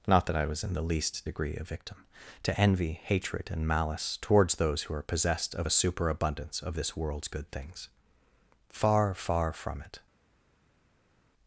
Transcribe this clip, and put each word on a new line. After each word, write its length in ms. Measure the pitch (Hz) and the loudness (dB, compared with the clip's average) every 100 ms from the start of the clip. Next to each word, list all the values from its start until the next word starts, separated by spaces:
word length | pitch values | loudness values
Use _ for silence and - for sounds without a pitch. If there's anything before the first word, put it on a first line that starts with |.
| - | 6
Not 180 | 92 | 4
that 100 | 87 | 4
I 100 | 82 | 0
was 180 | 73 76 | 0 -2
in 100 | 98 | -2
the 80 | 80 | -2
least 440 | 82 82 - - | 0 0 -2 -6
degree 320 | 82 80 76 - | -8 -4 -4 -4
a 60 | |
victim 420 | 82 80 - - - - - - | -8 -8 -10 -16 -20 -20 -20 -4
to 160 | - - | -2 4
envy, 380 | 101 92 82 80 | 4 4 0 -4
hatred, 460 | - 98 - - - | 0 0 0 -6 -4
and 160 | 80 78 | -2 2
malice 500 | 78 78 80 - - | 2 0 -2 -6 -8
towards 340 | - 104 90 | 6 8 8
those 280 | - 80 73 | 4 0 0
who 100 | - | -4
are 100 | 76 | -6
possessed 520 | - 82 87 80 - | -2 0 2 0 -4
of 120 | - | -4
a 60 | 85 | 0
superabundance 920 | - 92 - 85 76 78 71 73 - | 2 2 0 0 0 -2 -2 -8 -8
of 140 | - | -6
this 220 | 78 71 - | -4 -4 -4
world's 320 | 80 73 - | -4 -4 -6
good 220 | 76 73 | -8 -8
things 380 | - 71 - - _ _ _ _ _ _ _ _ | -10 -10 -14 -18 _ _ _ _ _ _ _ _
far 460 | - 110 107 101 | 0 4 4 2
far 380 | 92 - 85 82 | -2 -2 0 0
from 280 | - - 76 | -2 -6 -8
it. 200 | 76 - _ _ _ _ _ _ _ _ _ _ _ _ _ _ | -10 -16 _ _ _ _ _ _ _ _ _ _ _ _ _ _